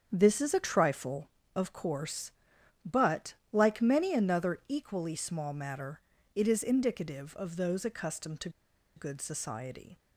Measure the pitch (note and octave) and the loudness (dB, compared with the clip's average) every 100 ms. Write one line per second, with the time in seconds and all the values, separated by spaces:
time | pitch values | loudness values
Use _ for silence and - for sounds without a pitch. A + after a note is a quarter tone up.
0 | _ F3+ G#3 - D4 F#4 - - D#3+ C3 | _ 6 6 6 0 0 2 4 4 2
1 | B2+ C#3 D#3 _ _ F#3+ F#3 - F3 C#3+ | -6 -8 -10 _ _ -4 -4 -4 -4 -4
2 | D#3 - - _ _ _ _ _ E3+ B3 | -6 -8 -12 _ _ _ _ _ -2 2
3 | G#3+ D#3+ - - _ G#3+ G#3+ G#3+ A#3 C#4+ | 4 2 -8 -18 _ 4 4 4 4 4
4 | F#4+ D4 F#3+ F3 F3+ E3+ - C#4+ - F#3+ | 2 2 2 2 0 -4 -6 -8 -4 -6
5 | E3 D3+ - E3 D3 C#3+ C#3 C#3 C3+ D3+ | -4 -6 -6 -6 -6 -6 -8 -8 -10 -12
6 | _ _ _ - G#3+ A3+ - C4 B3 - | _ _ _ 0 2 2 2 2 2 -2
7 | D#3+ C#3 C#3+ - F#3 E3 F3+ F#3 A3 - | -8 -8 -12 -8 -8 -2 -2 -2 -4 -6
8 | E3 - D#3+ D#3 F3 - _ _ _ - | -8 -6 -10 -10 -10 -12 _ _ _ -10
9 | D3 C#3+ - D3+ - A2 B2+ - - F3 | -10 -8 -8 -8 -8 -8 -8 -12 -16 -20
10 | _ | _